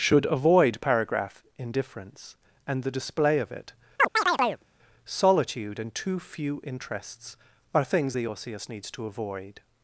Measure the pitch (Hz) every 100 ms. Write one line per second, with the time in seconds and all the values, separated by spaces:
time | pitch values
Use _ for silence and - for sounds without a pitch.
0 | - 147 - 143 151 180 139 107 143 120
1 | 110 110 101 - _ - 120 131 131 117
2 | 95 - - - _ _ - 131 131 131
3 | - - 147 151 107 101 - _ _ -
4 | 539 440 392 349 240 151 _ _ _ _
5 | - - 190 185 123 123 104 104 113 -
6 | 190 185 - - 143 143 147 127 - 104
7 | - - - - _ _ _ 156 139 185
8 | 135 127 117 107 - 104 - 110 - -
9 | 110 101 104 95 98 104 _ _